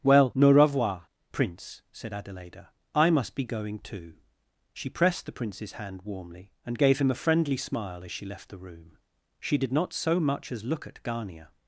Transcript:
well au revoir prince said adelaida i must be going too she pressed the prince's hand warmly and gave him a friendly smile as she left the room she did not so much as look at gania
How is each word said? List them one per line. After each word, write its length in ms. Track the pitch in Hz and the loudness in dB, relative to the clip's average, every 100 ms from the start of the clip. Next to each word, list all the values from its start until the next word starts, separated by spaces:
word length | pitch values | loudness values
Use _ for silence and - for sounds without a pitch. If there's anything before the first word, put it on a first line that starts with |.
well 300 | 135 139 131 | 8 6 6
au 160 | 135 139 | 6 8
revoir 560 | 143 147 139 110 90 _ _ _ | 8 6 2 -2 -4 _ _ _
prince 520 | - 113 87 - - _ | -2 -2 -2 -16 -18 _
said 200 | - 113 | -14 -10
adelaida 560 | 104 98 92 90 90 87 _ _ | -10 -10 -14 -14 -18 -20 _ _
i 160 | 147 165 | 2 4
must 240 | 156 117 | 4 0
be 100 | - | -6
going 360 | 123 113 104 107 | -4 -4 -4 -8
too 340 | - 98 82 - _ _ _ _ _ | -10 -12 -12 -18 _ _ _ _ _
she 160 | - 139 | -10 -10
pressed 380 | - 180 170 - | 2 2 2 -10
the 60 | |
prince's 400 | - 113 - 107 | -6 -6 -6 -12
hand 300 | - 104 95 | -10 -10 -8
warmly 500 | 98 95 87 87 98 _ | -8 -8 -10 -14 -18 _
and 140 | - 120 | -8 2
gave 220 | 139 135 | 4 6
him 120 | 139 | 2
a 60 | 131 | 2
friendly 400 | - 160 147 131 | 2 2 2 -2
smile 480 | - 123 101 87 | -2 -4 -4 -8
as 80 | 90 | -10
she 120 | - | -10
left 260 | 98 92 - | -8 -10 -12
the 80 | 95 | -14
room 400 | 92 85 82 _ _ _ _ _ | -12 -14 -18 _ _ _ _ _
she 180 | - 139 | -2 -2
did 140 | 120 | 2
not 200 | 139 - | 0 -2
so 280 | - - 175 | -4 0 2
much 320 | 147 139 - | 2 -2 -6
as 100 | 117 | -8
look 240 | 113 151 107 | -4 -6 -6
at 160 | - | -12
gania 480 | - 117 104 82 80 _ | -6 -6 -6 -12 -18 _